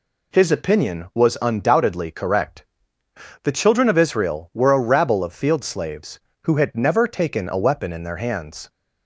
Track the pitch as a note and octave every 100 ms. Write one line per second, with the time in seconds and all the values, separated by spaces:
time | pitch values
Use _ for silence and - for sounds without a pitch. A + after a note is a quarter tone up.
0 | _ _ _ F#3+ F3+ D#3 - G#3 A#2 E2+
1 | F2 A2+ A#2 - A#2+ G#2+ A2+ D3 A#2+ E2+
2 | E2 - F#2 G2+ D#2 - _ _ _ _
3 | _ - - - - C3+ G#3 A#3 B3 E3
4 | E3 A2+ F2+ D2+ F2 A2 C3 C#3 A#2 C3+
5 | D#3+ G#2 F2 - C#3+ D#3+ - G2 E2 D2
6 | - - _ _ - D3+ D3 A2+ C3 F#3
7 | A#3 - E3 A2 F2+ F#2 A2+ C#3+ F2+ E2
8 | E2+ E2+ A#2+ G2 D#2 - - _ _ _